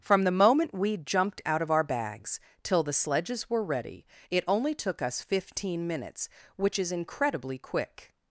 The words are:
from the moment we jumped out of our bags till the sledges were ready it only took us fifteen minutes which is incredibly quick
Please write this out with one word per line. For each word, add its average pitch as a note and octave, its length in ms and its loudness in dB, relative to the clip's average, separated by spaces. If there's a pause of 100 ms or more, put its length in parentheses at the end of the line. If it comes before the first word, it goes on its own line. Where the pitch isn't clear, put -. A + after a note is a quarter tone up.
from G3 220 4
the F#3 80 4
moment A#3 420 6
we G3+ 240 0
jumped F#3 480 0
out D#3 160 0
of D#3 80 -4
our D#3 140 4
bags A2+ 560 -4 (240)
till F3+ 180 2
the C#3+ 100 -2
sledges D3+ 600 -2
were A3+ 120 0
ready B2 440 -6 (240)
it F3+ 160 0
only A#3+ 260 2
took F#3+ 300 -4
us B2+ 180 -4
fifteen F3+ 680 -4
minutes C#3 420 -8 (260)
which G3 220 0
is F3+ 160 -2
incredibly E3+ 640 -4
quick - 560 -6 (180)